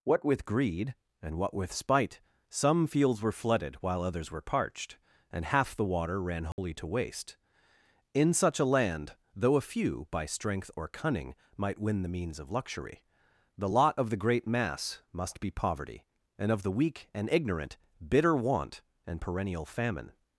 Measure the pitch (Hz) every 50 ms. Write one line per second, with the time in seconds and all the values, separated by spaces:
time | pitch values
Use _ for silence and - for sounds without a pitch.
0 | _ 127 156 175 - 151 139 - - - 104 123 139 104 80 85 110 135 - _
1 | _ _ _ _ - 80 78 82 95 - - 101 92 85 - - - - 135 139
2 | 117 - - - _ _ _ _ _ _ - - - 143 160 170 165 147 - 143
3 | 143 131 120 104 110 110 - - - 113 113 107 80 69 67 - - 92 90 90
4 | 87 92 82 85 80 - - 78 - - - 135 113 - _ - - - - _
5 | _ _ _ _ _ _ - 87 80 - - 139 131 - - - 107 95 90 85
6 | 82 82 90 98 90 87 85 82 82 80 - - 92 87 80 - - 80 92 127
7 | 95 - - - - - - _ _ _ _ _ _ _ _ _ _ _ _ _
8 | _ _ _ 135 151 165 170 - 190 170 - - 147 131 135 135 120 95 82 78
9 | 76 - - _ _ _ _ 98 113 123 147 139 - - - 233 208 117 71 60
10 | 80 _ - 85 78 73 - - - 110 98 95 92 - - - 80 - - -
11 | - 160 135 85 65 64 - _ _ _ _ - 98 101 98 - 104 107 104 98
12 | 92 85 90 90 87 85 76 78 73 67 98 127 - - - 90 69 - - -
13 | _ _ _ _ _ _ _ _ _ _ _ - 101 98 98 120 143 156 - -
14 | 127 110 113 98 92 117 120 120 - 110 117 120 120 85 69 - - - - -
15 | _ _ - 87 90 - - - - 98 - - - 95 82 73 71 60 55 -
16 | _ _ _ _ _ _ _ - 101 104 113 101 95 101 95 113 151 165 - -
17 | - _ - 104 104 110 151 170 156 107 90 80 73 65 - _ _ _ _ _
18 | 82 76 123 139 160 170 160 135 113 123 135 90 69 - - - _ _ _ _
19 | _ 87 85 82 - 95 87 92 98 98 87 82 78 - - - 117 120 95 69
20 | 57 - _ _ _ _ _